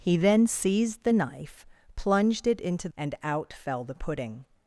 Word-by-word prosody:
He 175 -1 +3
then 210 +6 +6
seized 220 +2 0
the 235 - +3
knife, 220 -3 -2 0.3
plunged 215 +4 +2
it 235 - +2
into 180 +1 -4
and 145 -1 -5
out 150 0 -4
fell 130 -3 -6
the 135 - -10
pudding. 130 -6 -8
190 Hz, 165 wpm, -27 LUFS, 150-220 Hz, 0.3 s, then